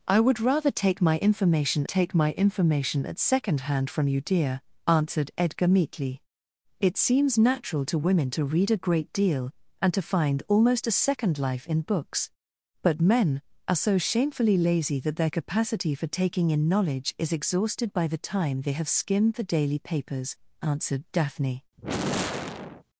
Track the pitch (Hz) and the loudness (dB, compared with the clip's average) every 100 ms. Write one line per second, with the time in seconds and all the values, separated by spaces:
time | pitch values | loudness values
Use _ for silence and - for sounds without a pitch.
0 | - 208 226 226 226 294 294 - 196 180 | 2 2 4 2 0 0 0 0 0 2
1 | 165 160 202 208 180 160 143 151 139 190 | 2 4 2 2 2 2 0 -2 -2 0
2 | 180 165 151 - 196 - 170 147 139 143 | 2 2 2 2 0 2 2 2 0 -2
3 | 139 170 - 262 - 143 135 139 135 - | -4 -4 -2 0 0 -2 0 -2 -2 0
4 | 143 135 - 180 139 131 - - - 160 | 0 0 0 0 0 -4 -10 -6 2 2
5 | 151 156 143 - 175 - 175 190 160 - | 2 -2 -4 -2 -2 2 4 4 2 -2
6 | 135 135 _ _ _ _ _ _ 190 - | -6 -6 _ _ _ _ _ _ 0 0
7 | - 254 285 226 233 262 - 151 135 160 | 0 2 2 4 2 2 -4 -4 0 0
8 | 165 190 131 156 139 156 196 220 - 170 | 2 2 2 -2 0 2 2 0 0 0
9 | 156 - 202 139 127 - - _ 185 190 | 0 0 2 0 -4 -8 -20 _ 0 0
10 | - 180 151 139 - 208 240 247 240 - | -2 0 2 0 2 4 4 2 -2 0
11 | - 277 196 143 135 127 - 160 156 190 | 0 0 0 0 -2 -2 -2 -2 0 -2
12 | - - - _ _ _ _ _ 170 156 | -2 -8 -8 _ _ _ _ _ 0 2
13 | 170 247 175 139 _ - - 180 - 190 | 4 4 2 0 _ -12 -4 -2 0 0
14 | - 226 285 - 220 190 170 170 156 139 | 0 0 -2 0 2 2 2 0 0 -2
15 | 151 156 160 - - 196 226 214 160 143 | -2 -2 -2 -2 -4 -2 -2 -2 -2 -2
16 | 151 - 185 180 170 151 156 196 180 135 | -4 -2 -2 0 0 2 2 2 0 -2
17 | 131 - 151 160 - 180 214 - 220 180 | -6 -6 -4 -2 -2 -2 -2 -4 -4 -2
18 | 165 160 - 202 156 135 143 139 156 - | -2 -4 -4 -2 -2 -2 -2 -4 -2 -4
19 | - 202 220 220 190 160 143 147 - 156 | 0 2 2 0 -2 0 0 -2 -2 -6
20 | - 135 131 - - _ 160 143 - 135 | -4 -6 -6 -12 -20 _ -4 -4 -2 -6
21 | - 175 147 - 135 127 _ - - - | -2 -2 -2 -2 -4 -4 _ -14 -6 -2
22 | - - - - - - - - _ | -2 -2 -4 -6 -10 -12 -14 -18 _